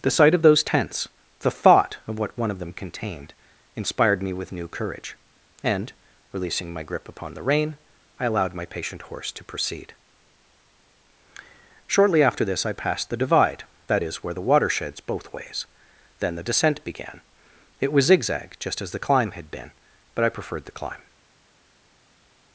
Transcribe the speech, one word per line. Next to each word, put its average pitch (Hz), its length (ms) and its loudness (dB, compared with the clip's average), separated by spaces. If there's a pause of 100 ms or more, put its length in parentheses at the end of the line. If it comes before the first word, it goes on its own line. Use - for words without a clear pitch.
The 135 80 2
sight 156 220 6
of 165 80 2
those 151 220 8
tents, - 460 -2 (320)
the 127 100 2
thought - 460 6 (100)
of 110 100 -6
what 107 200 -6
one 113 120 -2
of 98 80 -4
them 87 160 -8
contained, 85 640 -10 (400)
inspired 104 480 0
me 95 100 -2
with 92 180 -6
new 87 160 -6
courage, - 480 -8 (460)
and, 110 300 -2 (400)
releasing 90 420 -6
my 80 120 -8
grip 82 240 -8
upon 80 260 -12
the 80 80 -12
rein, 151 320 0 (420)
I 127 100 -4
allowed 95 280 0
my 87 100 -6
patient 85 380 -10
horse - 300 -10
to - 120 -16
proceed. - 500 -10 (1900)
Shortly 190 380 4
after 123 220 2
this 95 200 -2
I 107 80 -2
passed - 360 -4
the 117 80 -4
divide, 127 480 2 (240)
that 101 160 2
is 80 200 -6
where 87 120 -6
the 90 80 -6
water 123 260 4
sheds 76 320 -6
both - 320 -8
ways, - 320 -10 (540)
then 87 160 -2
the 85 80 -8
descent 139 420 0
began. - 360 -10 (600)
It 139 120 0
was 139 140 4
zigzag, 113 520 2
just - 240 -6
as 92 80 -6
the - 80 -6
climb 123 320 2
had 80 200 -12
been, 64 200 -12 (440)
but 117 100 2
I 117 60 4
preferred 85 360 -8
the - 60 -14
climb. - 340 -10 (1500)